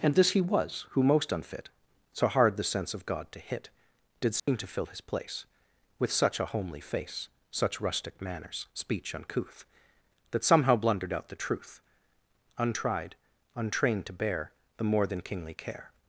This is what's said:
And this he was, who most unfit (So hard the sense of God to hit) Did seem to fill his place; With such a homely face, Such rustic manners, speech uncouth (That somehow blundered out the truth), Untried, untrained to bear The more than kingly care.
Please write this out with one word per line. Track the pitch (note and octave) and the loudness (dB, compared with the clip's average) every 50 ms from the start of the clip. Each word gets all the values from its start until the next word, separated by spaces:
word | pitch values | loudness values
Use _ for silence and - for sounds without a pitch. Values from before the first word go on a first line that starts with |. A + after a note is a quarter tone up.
And | - D3+ C#3+ | 4 6 6
this | F#3 F3+ - | 6 6 6
he | - G3 | 4 2
was, | F3 F3+ G#3 E3 D#2+ - - - - - | 2 4 2 0 0 -2 -6 -12 -12 -2
who | - C3 C3 | 2 4 6
most | C3+ D3 D3+ - - | 6 6 4 4 0
unfit | F#2+ E2 D#2 - - - - - _ _ _ _ _ _ _ _ | -4 -4 -4 -8 -12 -12 -12 -14 _ _ _ _ _ _ _ _
(So | _ - C3+ | _ 0 0
hard | A#2 - C3 B2 A2 G2 | 2 6 6 6 6 4
the | G2+ G2 | 0 -4
sense | - - G2+ F2 - - | -2 -2 -2 -4 -4 -8
of | F#2+ - | -10 -6
God | - F#2 D#2 E2 - - | -6 -6 -6 -6 -10 -14
to | F#2 | -18
hit) | - - B2 A2+ - - _ _ _ _ _ _ _ _ _ _ | -8 -8 -8 -8 -8 -14 _ _ _ _ _ _ _ _ _ _
Did | - A#2 G#2+ | -2 0 0
seem | - _ - C3 | 0 _ 0 0
to | A2 - | 0 -4
fill | - - - E2+ | -6 -6 -6 -6
his | - - - | -6 -8 -16
place; | _ - - G2 - - - - - _ _ _ _ _ _ _ _ _ _ _ | _ -6 -6 -6 -4 -6 -10 -12 -12 _ _ _ _ _ _ _ _ _ _ _
With | B2+ A2+ | -2 0
such | - - C#3+ A2 - - | 2 2 2 2 2 0
a | F#2 | -4
homely | - - A2 F#2+ F2+ D#2 D2 | -2 -2 -4 -4 -4 -8 -10
face, | - - - G2 - - - - - - _ _ _ _ | -8 -4 -4 -4 -4 -6 -10 -12 -12 -14 _ _ _ _
Such | - - A#2 G2+ - - | -2 -2 0 0 0 -2
rustic | G2+ F#2 F2 - - E2 _ - | -2 -2 -2 -2 -6 -8 _ -10
manners, | F#2+ F#2 F2+ D#2+ D#2 - - - - _ _ | -8 -8 -8 -8 -10 -10 -12 -12 -12 _ _
speech | - - - A2+ F2+ - - - | -14 -4 -4 -4 -4 -4 -8 -10
uncouth | D#2 - - - B2 F#2+ - - - - _ _ _ _ _ _ _ _ _ _ _ _ _ | -8 -10 -4 -4 -4 -4 -4 -14 -20 -20 _ _ _ _ _ _ _ _ _ _ _ _ _
(That | - A2+ - | -4 -2 4
somehow | - E3+ D#3+ C3 C3 B2 | 6 6 6 8 6 4
blundered | A2 G#2 A2+ G#2 F#2+ F#2 F2 | 4 4 2 0 0 -2 -4
out | F2 D#2+ - | -4 -6 -6
the | - - | -10 -12
truth), | - - - A#2 - - - - - _ _ _ _ _ _ _ _ _ _ _ _ _ _ _ | -10 -4 -4 -4 -4 -4 -18 -20 -20 _ _ _ _ _ _ _ _ _ _ _ _ _ _ _
Untried, | - A#2+ A#2+ A2 - - B2 G2+ E2+ E2 F2+ - _ _ _ _ _ _ _ _ | -2 -2 0 0 0 -2 -2 -2 -2 -4 -8 -14 _ _ _ _ _ _ _ _
untrained | B2 A2+ G#2+ - - - B2+ A2 G2+ F2+ | -6 -4 -2 0 2 2 2 2 0 -2
to | - F#2 | -6 -6
bear | F2+ A#2 G#2+ F#2 D#2+ D#2 - _ _ _ _ _ | -4 -2 -2 -2 -2 -4 -8 _ _ _ _ _
The | - A2+ | -2 0
more | G#2+ G#2+ G#2+ G2+ | 2 4 2 2
than | F2+ G2 F2+ | 2 -2 -6
kingly | - - - F#2 E2 D#2+ D#2+ | -6 -6 -8 -8 -6 -8 -12
care. | - - - - - - - _ _ _ | -10 -10 -10 -10 -10 -14 -18 _ _ _